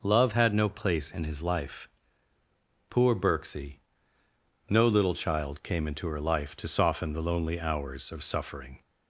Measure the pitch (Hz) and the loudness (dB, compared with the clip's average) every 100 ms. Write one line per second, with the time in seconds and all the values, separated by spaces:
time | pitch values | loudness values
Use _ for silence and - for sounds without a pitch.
0 | 101 110 127 117 117 104 107 - 101 82 | 4 4 4 4 4 4 2 0 0 0
1 | 73 92 78 76 85 87 69 - - _ | -2 -6 -4 -4 -2 -2 -4 -12 -18 _
2 | _ _ _ _ _ _ _ _ _ 123 | _ _ _ _ _ _ _ _ _ 2
3 | 123 107 92 80 - 73 71 - _ _ | 2 4 2 2 -4 -8 -10 -14 _ _
4 | _ _ _ _ _ _ _ 104 117 104 | _ _ _ _ _ _ _ 4 6 6
5 | 95 85 - 78 71 73 - 85 78 73 | 4 0 0 -2 -2 -8 -4 -2 -2 -4
6 | 82 76 78 80 73 - 90 - 85 80 | -4 -2 0 0 -2 -8 -4 2 2 2
7 | 82 76 82 85 82 82 82 78 69 67 | -4 -2 0 0 0 -2 -2 -2 -4 -8
8 | - 65 - 76 - 69 67 67 _ _ | -10 -8 -4 -4 -4 -10 -12 -16 _ _